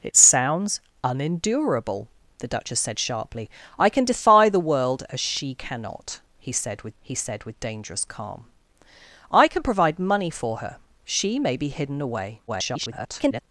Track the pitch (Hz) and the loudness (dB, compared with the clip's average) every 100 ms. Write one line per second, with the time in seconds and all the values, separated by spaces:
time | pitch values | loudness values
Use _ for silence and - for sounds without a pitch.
0 | - - - 135 131 165 202 - _ _ | 4 6 8 6 2 0 -2 -6 _ _
1 | 127 131 147 170 208 254 294 127 - 101 | -4 -2 -2 -2 -2 0 0 0 -2 -8
2 | 113 _ _ - 120 117 - 120 - 104 | -8 _ _ -14 -6 -6 -4 -2 -2 -4
3 | - 117 - 117 107 - - - 202 - | -4 -6 -8 -12 -12 -16 -20 2 4 4
4 | 254 240 233 214 220 196 160 139 127 131 | 0 4 8 10 8 4 2 2 2 -2
5 | - 135 - - 139 127 - 123 110 - | -6 -8 -6 -4 -6 -8 -8 -8 -8 -12
6 | - - _ _ - 117 117 104 113 - | -14 -16 _ _ -6 -6 -4 -8 -12 -16
7 | - 127 - 104 110 - 117 107 104 98 | -10 -8 -6 -8 -10 -8 -8 -8 -10 -10
8 | - - 104 90 - _ _ _ _ - | -10 -10 -12 -12 -18 _ _ _ _ -20
9 | - - - 208 311 359 285 196 160 165 | -20 -20 2 6 6 2 -2 2 2 2
10 | 185 202 175 - 113 110 - - _ _ | -2 0 -2 -4 -6 -6 -8 -12 _ _
11 | - - 196 254 233 127 143 139 139 143 | -6 -4 -2 0 -2 -2 -4 -4 -6 -4
12 | 139 113 98 110 - 107 - 127 - - | -4 -6 -8 -12 -8 -6 -4 -4 -6 -10
13 | 110 - 285 120 _ | -12 -2 -2 -2 _